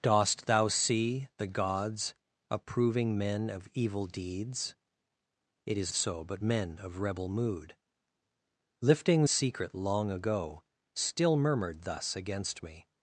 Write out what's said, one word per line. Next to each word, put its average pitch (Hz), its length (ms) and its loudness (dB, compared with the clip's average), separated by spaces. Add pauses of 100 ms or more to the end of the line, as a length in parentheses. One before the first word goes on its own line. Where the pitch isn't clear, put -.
Dost 107 460 4
thou 110 200 6
see 120 600 2 (100)
The 107 80 -2
Gods 98 680 -2 (340)
approving 113 680 0
men 104 320 -2
of 95 240 -10
evil 101 320 0
deeds? 92 680 -6 (920)
It 104 100 0
is 90 160 -2
so; 82 320 -2
but 98 200 -6
men 107 400 0
of 90 180 -8
rebel 92 280 -2
mood,' 95 480 -4 (1040)
Lifting 151 440 6
secret - 480 -2
long 101 360 0
ago, 92 520 -2 (340)
Still 165 400 2
murmured 113 460 0
thus 82 340 -6
against 98 460 -6
me. 82 260 -16 (140)